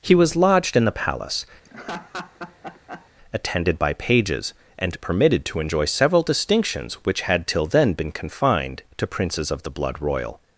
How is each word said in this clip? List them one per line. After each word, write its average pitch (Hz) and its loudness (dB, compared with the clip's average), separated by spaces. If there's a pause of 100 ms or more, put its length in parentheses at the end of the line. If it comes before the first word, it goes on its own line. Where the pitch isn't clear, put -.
He 180 6
was 170 4
lodged 185 2
in 120 6
the 104 2
palace, - -6 (1900)
attended 85 0
by 76 0
pages, 98 0 (260)
and 90 -4
permitted 101 2
to - -6
enjoy 78 0
several 165 2
distinctions 160 -2 (100)
which - 0
had 87 0
till 78 0
then 135 4
been 78 -4
confined 78 -2 (140)
to - -2
princes 82 -4
of 71 -4
the 73 -8
blood 67 -4
royal. 67 -2 (200)